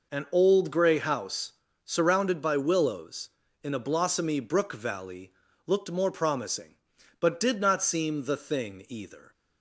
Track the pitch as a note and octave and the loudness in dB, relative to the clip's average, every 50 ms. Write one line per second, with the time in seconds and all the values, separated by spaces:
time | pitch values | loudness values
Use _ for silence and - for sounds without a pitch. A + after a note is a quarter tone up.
0 | _ _ - C#3+ C#3+ - - F3+ F#3 F#3+ G3 F#3+ F3+ D#3 C#3 E3 E3+ E3 D#3+ D3 | _ _ -8 -8 -6 0 2 4 6 8 6 6 4 2 2 4 4 6 4 4
1 | - D3+ D3 B2 G2 F#2 - - - - _ _ _ _ _ _ _ - - - | 2 -2 -2 -2 -2 -8 -8 -8 -10 -10 _ _ _ _ _ _ _ -4 0 2
2 | E3 E3 F#3 F#3+ G3+ F#3 F#3 D#3 C#3 D#3 D3 C#3+ C3+ D3+ F3+ F#3 D#3 B2+ G#2 F2 | 4 4 4 2 2 0 -2 -2 0 0 0 0 2 2 2 4 2 2 0 -4
3 | D#2+ - - - - - _ _ _ _ _ _ - D3 C#3+ B2+ A2 C3+ D3+ E3 | -12 -14 -14 -16 -16 -16 _ _ _ _ _ _ -8 -6 -6 -4 -2 -2 0 0
4 | F3 F3 - - E3+ D#3+ D3+ C#3+ A#2+ G#2 D#3 G3 G3 - - A2+ A2 A#2 G2+ F#2+ | 0 0 0 -2 -2 -2 -2 -2 -2 0 0 0 0 0 -10 -8 -6 -6 -6 -6
5 | F#2+ F#2 F#2 F#2 F#2+ - _ _ _ _ _ _ _ - F#3 G3+ G3 - E3+ F3+ | -10 -12 -12 -14 -16 -18 _ _ _ _ _ _ _ -2 -2 -2 -2 -6 -4 -2
6 | F#3+ F#3+ F#3+ - E3 D#3 D3 B2+ A2 G2 - - E2 D#2 _ _ _ _ _ _ | -2 -2 0 0 0 0 0 -2 -4 -6 -8 -8 -10 -16 _ _ _ _ _ _
7 | - _ _ _ E3+ E3+ E3+ - G#3+ B3 B3 G3 G3+ G3+ F#3+ F3+ - - - E3 | -20 _ _ _ 0 0 2 2 0 0 0 2 2 2 2 2 0 -2 -2 -2
8 | D#3+ D#3 D3+ D3 B2+ C3 C#3+ - - - D3+ C3+ A#2 G#2 F#2+ F#2 - _ B2+ A2 | -2 -2 -4 -4 -2 -4 -4 -4 -4 -4 -4 -4 -4 -6 -10 -16 -14 _ -10 -10
9 | F#2+ E2+ - D2 C#2+ - _ _ _ _ _ _ | -10 -12 -14 -20 -20 -20 _ _ _ _ _ _